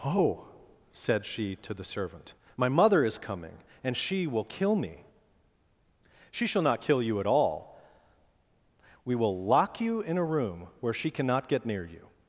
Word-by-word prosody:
"Oh!" - - +1 0.4
said - - -1
she 100 -4 -4
to - - -9
the - - -12
servant, - - -8 0.2
"my 125 0 +3
mother 175 +5 +6
is 110 - -1
coming, 85 -7 -9 0.2
and 130 -1 -2
she 190 +4 0
will 115 -8 -1
kill 200 +3 +1
me." - - -5 1.3
"She 240 - -1
shall 200 -3 +2
not 145 - +2
kill 140 -5 +3
you 110 -3 -1
at 100 - -3
all; - - +1 1.2
we 125 - -1
will 105 -6 0
lock 165 - +4
you 230 -1 0
in 170 -3 -2
a 175 - +2
room 115 - -2
where 115 -2 -1
she 160 +7 -2
cannot 130 -2 0
get 140 -4 0
near 100 -6 -4
you." 85 0 -19
125 Hz, 170 wpm, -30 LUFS, 105-170 Hz, 1.3 s, mother